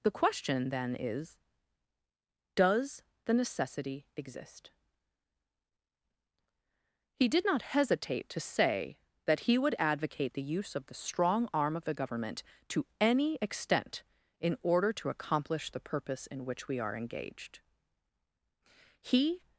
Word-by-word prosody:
The 215 - +5
question 140 - +1
then 125 -2 -2
is, 140 +6 -5 1.2
does 210 +10 +4 0.2
the 230 - +2
necessity 140 - -1
exist? 135 -3 -12 2.4
He 255 - +4
did 340 +8 +4
not 380 - +3
hesitate 285 -1 +1
to - - -5
say - - +1 0.3
that 155 -1 +4
he 240 0 +5
would 295 +3 +2
advocate 150 -3 0
the 140 - -4
use 165 +7 -4
of 140 -1 -4
the - - -17
strong 195 +7 +1
arm 150 0 +2
of 165 - -6
the 155 - -1
Government 115 -5 -4 0.3
to - - 0 0.2
any 270 +7 +4
extent 210 - 0 0.4
in 170 +1 +1
order 180 +5 +4
to - - -5
accomplish 155 0 -2
the - - -6
purpose 135 -3 -5
in 135 -2 -9
which 125 -1 -6
we 135 -3 -2
are 105 -3 -3
engaged. 115 +1 -9 1.4
He 310 +8 +3
155 Hz, 130 wpm, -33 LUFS, -, 2.4 s, The